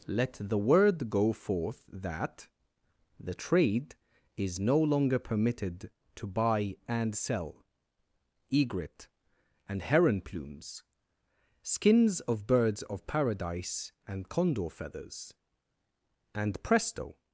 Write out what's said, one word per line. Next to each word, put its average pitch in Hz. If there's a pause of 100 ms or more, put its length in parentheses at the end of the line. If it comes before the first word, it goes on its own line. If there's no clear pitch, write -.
Let 117
the 104
word 147
go 104
forth 98
that 92 (720)
"the -
trade" 143 (420)
is 92
no 120
longer 143
permitted 107 (240)
to -
buy 107 (100)
and 113
sell 90 (880)
egret 120 (600)
and 98
heron 135
plumes, 73 (800)
skins 220
of 107
birds 117
of -
paradise 92 (160)
and 98
condor 131
feathers, - (960)
and 107
presto! - (180)